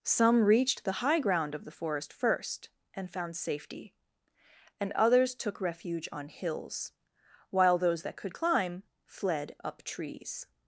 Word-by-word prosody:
Some 230 -1 +6
reached 240 +6 +5
the 190 +3 -2
high 305 +5 +4
ground 170 - +1
of 150 - -6
the 150 - -14
forest 150 -3 -4
first, - - -1 0.3
and 190 -1 -7
found 170 -3 -5
safety, 150 -2 -6 0.9
and 200 -1 -2
others 250 +3 +5
took 210 -4 -5
refuge 170 -2 -4
on 145 -2 -7
hills, 170 -1 -5 0.6
while 185 -2 +6
those 170 -2 +1
that - - -7
could 195 -3 -7
climb 190 - 0 0.2
fled 160 -7 -3
up - - -7
trees. - - -7
185 Hz, 145 wpm, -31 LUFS, 165-220 Hz, 0.9 s, Some